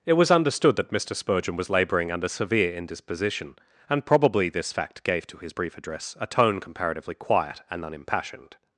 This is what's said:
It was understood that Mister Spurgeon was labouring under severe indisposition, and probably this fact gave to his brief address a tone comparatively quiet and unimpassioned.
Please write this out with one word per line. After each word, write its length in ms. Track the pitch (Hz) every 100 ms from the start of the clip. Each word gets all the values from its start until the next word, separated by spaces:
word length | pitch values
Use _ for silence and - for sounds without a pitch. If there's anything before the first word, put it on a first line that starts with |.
It 100 | -
was 180 | 165 170
understood 460 | 175 151 - 156 107
that 140 | -
Mister 220 | 104 -
Spurgeon 420 | - - 92 92
was 140 | 85 90
labouring 420 | 95 92 90 85
under 160 | 87 87
severe 460 | - 98 113 90
indisposition, 800 | 87 87 82 - 85 101 - 76 - _ _ _
and 180 | 143
probably 440 | - 147 139 101 104
this 240 | 87 -
fact 300 | - 76 -
gave 240 | - 87 -
to 100 | -
his 160 | 85
brief 260 | - 85 -
address 400 | - 80 - -
a 60 | 110
tone 340 | - 113 98
comparatively 560 | 80 80 87 78 82 85
quiet 460 | - 101 76 - _
and 160 | 87
unimpassioned. 720 | 80 76 71 101 - - 67 - _